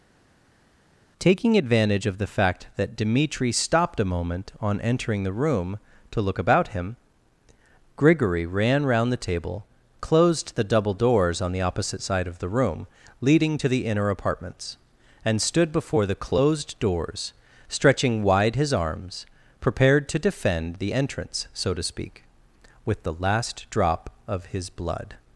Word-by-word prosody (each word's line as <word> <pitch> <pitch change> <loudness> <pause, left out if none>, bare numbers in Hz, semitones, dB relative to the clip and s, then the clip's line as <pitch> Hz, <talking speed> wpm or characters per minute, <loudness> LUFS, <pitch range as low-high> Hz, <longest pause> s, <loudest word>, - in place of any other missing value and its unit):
Taking 195 +6 +4
advantage 110 - +3
of 95 -3 -2
the 100 - -3
fact - - 0
that - - -4
Dmitri 125 +3 +1
stopped 170 +6 +2
a 110 - +2
moment 90 +1 -5
on 100 -2 -2
entering 115 -3 -1
the 95 -1 -3
room 105 - -1 0.3
to 115 - -2
look 95 -2 -2
about - - +4
him, 90 +7 -7 1.0
Grigory 125 - +4
ran 110 +11 +1
round 120 -1 +2
the - - -1
table, 90 -2 -6 0.4
closed 165 -1 +3
the 120 - +1
double 105 -1 +1
doors 90 -6 +2
on 90 -1 -2
the 95 +1 -3
opposite 95 +1 -3
side 95 -1 -1
of 90 0 -11
the 90 - -6
room 125 0 -1 0.3
leading 155 +3 +4
to 140 -1 0
the 130 -3 0
inner 105 -2 0
apartments, 100 - -5 0.5
and 110 -1 +1
stood 165 - +2
before 145 -10 0
the 100 - -2
closed 145 +8 0
doors, 90 -8 -3 0.4
stretching 115 -6 +3
wide 100 +4 +4
his 145 +1 +1
arms, 90 +1 -4 0.4
prepared 140 +2 +4
to 160 - -1
defend 85 - -1
the 100 +2 -4
entrance, 135 +3 -3
so - - -2
to - - -7
speak, 65 - -7 0.6
with - - -3
the - - -4
last 100 +7 -2
drop - - 0 0.2
of 95 -2 -5
his 95 -1 -7
blood. 85 -3 -8
110 Hz, 150 wpm, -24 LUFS, 95-135 Hz, 1.0 s, Taking